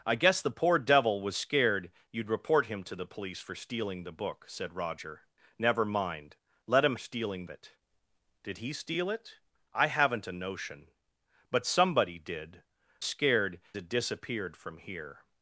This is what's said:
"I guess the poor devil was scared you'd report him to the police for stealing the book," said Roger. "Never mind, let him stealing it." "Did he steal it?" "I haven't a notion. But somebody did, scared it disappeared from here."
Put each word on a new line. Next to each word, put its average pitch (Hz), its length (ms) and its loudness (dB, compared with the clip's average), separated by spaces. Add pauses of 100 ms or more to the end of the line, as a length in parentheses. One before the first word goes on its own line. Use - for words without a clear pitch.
"I 117 120 2
guess 175 260 6
the 147 80 0
poor 170 300 4
devil 117 420 4
was 98 160 -2
scared 107 560 0 (180)
you'd 113 200 -6
report 123 380 2
him 104 180 -6
to - 100 -8
the 90 100 -8
police 95 360 -8
for - 120 -10
stealing 98 520 -6
the 87 80 -10
book," 87 340 -6
said 87 300 -8
Roger. 85 460 -6 (360)
"Never 113 240 2
mind, 90 540 -4 (300)
let 131 180 6
him 131 100 2
stealing 101 540 -6
it." - 220 -18 (720)
"Did 98 160 -8
he 117 120 -6
steal 170 380 -4
it?" - 300 -8 (340)
"I 143 140 4
haven't 131 400 2
a 92 60 -6
notion. 90 580 -8 (580)
But 123 160 0
somebody 127 540 4
did, 82 420 -10 (420)
scared 104 560 0 (160)
it 87 120 -8
disappeared 107 680 -4
from 80 220 -12
here." 78 460 -12 (160)